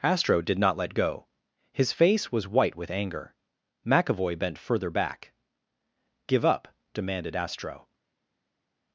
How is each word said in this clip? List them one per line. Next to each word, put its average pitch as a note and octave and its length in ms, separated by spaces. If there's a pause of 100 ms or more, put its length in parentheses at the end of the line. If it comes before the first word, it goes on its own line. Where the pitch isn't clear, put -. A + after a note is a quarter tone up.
Astro D3 380
did F2+ 160
not F#2+ 200
let F2+ 160
go. F2+ 340 (440)
His - 220
face G3 380
was G#2 160
white G#2 280
with E2+ 160
anger. F2+ 460 (500)
McAvoy F#2+ 540
bent F2+ 180
further G2 320
back. E2 440 (920)
"Give B2+ 200
up," - 240 (240)
demanded F#2 420
Astro. E2+ 540 (1040)